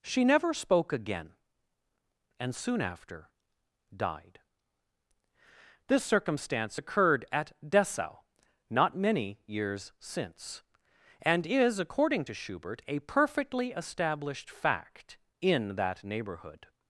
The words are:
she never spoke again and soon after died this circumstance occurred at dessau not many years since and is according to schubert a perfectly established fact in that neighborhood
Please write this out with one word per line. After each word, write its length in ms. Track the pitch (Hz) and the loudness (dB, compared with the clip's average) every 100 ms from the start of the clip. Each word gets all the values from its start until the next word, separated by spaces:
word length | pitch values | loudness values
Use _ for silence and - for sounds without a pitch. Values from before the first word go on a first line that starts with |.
she 240 | - 262 | -2 2
never 280 | 247 302 339 | 4 4 2
spoke 380 | 311 - 175 160 | -4 2 2 2
again 420 | 135 104 90 80 _ _ _ _ _ _ _ _ _ _ _ | -6 -4 -6 -8 _ _ _ _ _ _ _ _ _ _ _
and 160 | 123 | -8
soon 260 | - - 240 | -4 -4 -2
after 500 | 98 87 - 82 - _ _ _ _ _ _ | -2 -6 -14 -16 -16 _ _ _ _ _ _
died 440 | 98 95 78 90 - _ _ _ _ _ _ _ _ _ _ _ - - _ _ | -4 -4 -4 -14 -20 _ _ _ _ _ _ _ _ _ _ _ -20 -20 _ _
this 160 | 269 | 0
circumstance 760 | - 208 - 147 - 120 110 - | 4 2 2 -4 -2 -2 -2 -6
occurred 480 | - - 180 139 - | -2 4 4 4 2
at 200 | 147 151 _ 151 | -4 -4 _ 2
dessau 520 | 202 196 - 80 - _ _ _ _ _ | 4 4 -4 -6 -10 _ _ _ _ _
not 280 | 117 170 180 | 2 2 2
many 420 | 196 196 98 101 - | 0 0 -2 -10 -8
years 460 | 104 101 101 - _ | -4 -2 -4 -8 _
since 640 | - - 98 - - - _ _ _ _ _ _ | -10 -8 -8 -10 -16 -16 _ _ _ _ _ _
and 260 | 156 170 160 | 2 2 2
is 320 | 269 247 196 | 2 2 2
according 460 | 170 - 311 254 | -4 2 2 2
to 100 | 127 | -4
schubert 480 | 110 - 90 85 117 - | -8 -10 -10 -8 -10 -6
a 120 | 147 | -8
perfectly 680 | - 269 294 - 269 254 247 | 0 2 4 0 -4 -4 -4
established 800 | 170 - - 165 151 143 135 - | -6 -10 -4 -2 -2 -6 -10 -14
fact 680 | - 156 98 - - - - _ _ | -2 0 0 -4 -20 -20 -20 _ _
in 340 | 185 156 101 98 | 2 2 0 -2
that 280 | 92 92 | -2 -2
neighborhood 640 | 101 107 104 85 95 73 - _ | -6 -6 -6 -10 -14 -18 -20 _